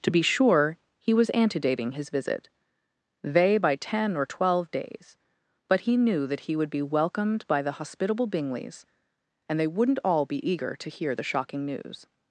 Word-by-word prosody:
To 190 - +1
be 170 -2 +5
sure, 160 - +5 0.2
he 225 - +1
was 230 0 +5
antedating 135 - +1
his 145 +1 -8
visit 140 -2 -4 0.7
they 180 +7 +5
by 145 -9 +3
ten 215 +5 -2
or 140 - +1
twelve 180 +2 0
days; - - -9 0.5
but 190 0 +3
he 240 +4 +2
knew 225 - +3
that 140 +1 -4
he 160 - -4
would 155 -1 -1
be 145 - -2
welcomed 175 +9 -1
by 145 -2 +2
the 140 0 -3
hospitable 190 +10 -3
Bingleys, 145 - -6 0.6
and 155 0 -2
they 160 - +2
wouldn't 235 +11 +1
all 165 -6 +2
be 140 0 -6
eager 180 -2 -3
to - - -9
hear 155 -4 -4
the - - -6
shocking 140 +2 -3
news. 140 - -9
160 Hz, 180 wpm, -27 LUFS, 145-210 Hz, 0.7 s, be